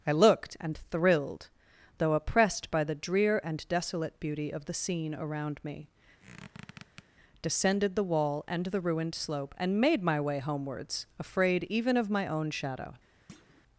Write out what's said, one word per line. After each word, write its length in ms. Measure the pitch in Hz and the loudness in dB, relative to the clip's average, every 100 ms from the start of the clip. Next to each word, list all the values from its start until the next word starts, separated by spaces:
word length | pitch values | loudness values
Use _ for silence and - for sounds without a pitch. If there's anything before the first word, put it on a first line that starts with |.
I 80 | - | 2
looked 440 | 151 214 165 - - | 8 8 8 0 -8
and 200 | 156 156 - | -6 -6 -6
thrilled, 600 | 170 180 160 139 - - _ _ - - _ | 2 4 4 2 -10 -16 _ _ -20 -20 _
though 140 | 160 | 2
oppressed 580 | 156 - 233 208 - - | 2 4 4 4 2 -2
by 120 | 160 | -2
the 120 | 151 | -2
drear 440 | 147 170 190 208 214 | -4 0 2 4 2
and 240 | 165 156 - | -2 -6 -2
desolate 520 | 175 - 170 160 _ | -2 -2 -4 -6 _
beauty 320 | 156 147 151 | -6 -4 -4
of 140 | 151 | -6
the 80 | 143 | -6
scene 400 | 170 - 170 156 | -6 -4 -2 -4
around 460 | 156 151 151 151 143 | -4 -6 -4 -4 -6
me, 280 | 147 147 147 _ - - - 58 - - - - - - _ _ - _ | -10 -12 -16 _ -20 -20 -20 -18 -18 -18 -20 -20 -20 -20 _ _ -20 _
descended 540 | 165 - 190 196 202 185 | -4 2 2 4 2 0
the 80 | |
wall 400 | 190 156 147 147 - | 0 2 2 -2 -4
and 200 | 175 180 | -4 -2
the 140 | 196 | -2
ruined 360 | 175 160 165 - | 0 -2 -2 -4
slope 380 | - 143 139 - | -4 -4 -6 -4
and 220 | 180 202 | 0 2
made 220 | 269 311 | 4 4
my 180 | 175 151 | 2 0
way 180 | 143 143 | 0 -2
homewards, 680 | 135 143 139 120 143 - - - | -2 -4 -4 -8 -8 -10 -10 -14
afraid 460 | - - 185 180 | -6 2 2 2
even 320 | 170 214 233 247 | 0 -2 2 2
of 140 | 202 | 2
my 180 | 208 185 | -2 0
own 220 | 156 156 | -2 -2
shadow. 420 | - 139 131 - - _ _ - - - - _ | -4 -6 -6 -10 -14 _ _ -20 -20 -20 -20 _